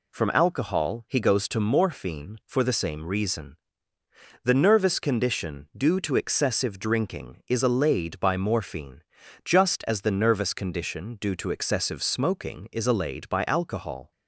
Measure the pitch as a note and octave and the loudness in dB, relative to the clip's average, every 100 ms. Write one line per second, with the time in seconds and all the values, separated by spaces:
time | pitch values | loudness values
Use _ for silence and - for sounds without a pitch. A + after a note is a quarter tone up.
0 | _ - G#2+ - F3 - A2+ F2 D2+ A2+ | _ -2 2 4 2 0 -2 0 0 -4
1 | - B2+ G#2 G2+ - A#2 G#2 C#3+ F#3 - | -2 0 4 2 2 0 2 4 2 -2
2 | F#2 D2+ D2+ A2 _ C3 B2 - F2+ D2+ | -6 -6 -10 -14 _ 0 0 0 -2 -4
3 | D#2+ G#2 G2 - C#2 C#2+ _ _ _ _ | -4 -2 -2 -4 -10 -18 _ _ _ _
4 | _ _ - - B2 B2+ F3 A3 F#3 - | _ _ -20 -4 2 4 6 6 4 0
5 | D3+ A#2+ B2 - E2 C#2+ D2 G#2 C#3+ F#3 | 0 0 0 -2 -6 -8 -14 0 0 0
6 | E3 B2 - - C#3 - B2 G2 A2 A2+ | 0 0 0 0 0 0 -4 -2 0 0
7 | A2 D#2 B1+ - _ B2 B2+ B2 D3+ A2+ | 0 -6 -12 -16 _ 0 2 2 2 2
8 | E2 - F#2+ F#2+ G2+ A2+ - E2+ C#2 C2 | -2 0 0 2 2 0 0 -8 -10 -16
9 | _ _ - - - F3+ F#3+ - - A2 | _ _ -20 -16 2 4 4 0 -4 0
10 | A2 G2 A2+ G2+ F#2+ - F#2+ E2+ E2 D#2 | 0 2 2 2 0 -2 -4 -4 -4 -8
11 | G2+ A2+ G2+ F#2 F#2+ D2+ - F#2+ - C#2+ | -10 -4 -2 -2 -4 -4 -2 -2 -2 -4
12 | - - B2+ F#3+ - - G2+ A2+ A2 A2 | -4 -2 -2 -2 -6 -10 -8 -2 0 0
13 | D#2 C2+ - F#2 - D3+ F3 F#2 E2 C2 | 0 -6 -4 -2 0 -2 -2 -8 -8 -10
14 | C2 _ | -12 _